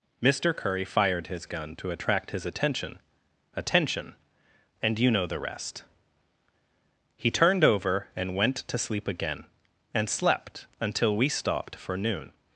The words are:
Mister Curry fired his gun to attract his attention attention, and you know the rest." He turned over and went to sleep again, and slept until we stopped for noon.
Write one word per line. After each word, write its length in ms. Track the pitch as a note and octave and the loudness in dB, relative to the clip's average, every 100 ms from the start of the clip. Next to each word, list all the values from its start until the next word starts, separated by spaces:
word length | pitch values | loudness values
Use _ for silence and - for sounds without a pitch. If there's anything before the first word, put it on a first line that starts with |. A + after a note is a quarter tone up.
| _ _ | _ _
Mister 320 | B2 C#3 F3 | 2 4 0
Curry 320 | D#3 G2+ F#2+ | 0 -4 -2
fired 440 | F#2+ - G2 F2+ D#2+ | 0 2 4 2 -4
his 180 | F2 | -8
gun 300 | - E2 D#2 | -6 -8 -8
to 180 | - F#2 | -8 -6
attract 400 | E2+ - G2 - | -4 0 0 -2
his 140 | F#2+ | -6
attention 560 | F2 - D3+ B2+ E2+ - _ _ _ _ _ - | -6 -2 -2 -2 -6 -12 _ _ _ _ _ -8
attention, 580 | - F3 D#3+ - - - _ _ _ _ _ _ | 2 2 2 -4 -8 -18 _ _ _ _ _ _
and 160 | A2 A2 | -2 2
you 140 | B2 | 4
know 160 | G#2+ F2 | 4 0
the 140 | D#2+ | -4
rest." 420 | C#2 - - - - _ _ _ _ _ _ _ _ _ _ _ _ _ | -6 -8 -12 -12 -20 _ _ _ _ _ _ _ _ _ _ _ _ _
He 140 | A#2+ | -2
turned 340 | - E3+ F#3+ | 4 4 6
over 420 | D3+ G#2 F#2+ F#2+ - | 6 4 2 0 -2
and 220 | - F#2 F#2 | -6 -2 2
went 180 | A2+ C3 - | 2 0 -4
to 100 | B2 | -6
sleep 300 | - G#2 - | -2 -2 -2
again, 380 | F2 D#2+ D2+ - _ _ _ _ | -4 -4 -4 -10 _ _ _ _
and 160 | A2+ G#2+ | -2 0
slept 580 | - F3+ - - - - _ | 2 2 2 -4 -18 -20 _
until 380 | G#2+ - A2+ G#2 | -4 2 2 4
we 120 | C#3 | 0
stopped 480 | - - D2+ - - | 0 -2 -2 -4 -12
for 200 | - F#2 | -6 -2
noon. 340 | A2 F2 C#2 _ _ | -2 -4 -8 _ _